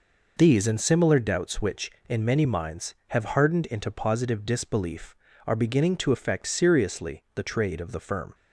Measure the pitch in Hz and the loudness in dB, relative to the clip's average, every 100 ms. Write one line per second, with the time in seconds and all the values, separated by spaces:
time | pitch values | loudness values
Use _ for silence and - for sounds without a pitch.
0 | _ _ _ - 165 110 110 110 - 165 | _ _ _ 4 6 6 2 -2 2 4
1 | 165 147 104 90 87 - 101 - - _ | 6 4 2 -2 -4 -2 -4 -4 -12 _
2 | _ 117 110 139 143 95 80 82 - - | _ -2 0 2 2 0 -4 -8 -12 -14
3 | _ 120 110 139 151 170 156 107 113 - | _ -4 0 2 2 2 -2 -6 -6 -4
4 | 110 117 123 110 104 117 - 113 90 82 | -2 -2 -2 -4 -2 -4 -2 -4 -4 -8
5 | - _ _ _ - 113 117 131 170 185 | -14 _ _ _ -4 -2 0 2 0 0
6 | - 120 - 95 - - 175 165 90 - | 0 -2 -2 -6 -6 0 4 4 2 -4
7 | 82 71 _ - - 117 101 82 87 85 | -10 -10 _ -8 -6 -2 -2 -4 -8 -10
8 | - 98 - - _ | -6 -8 -8 -16 _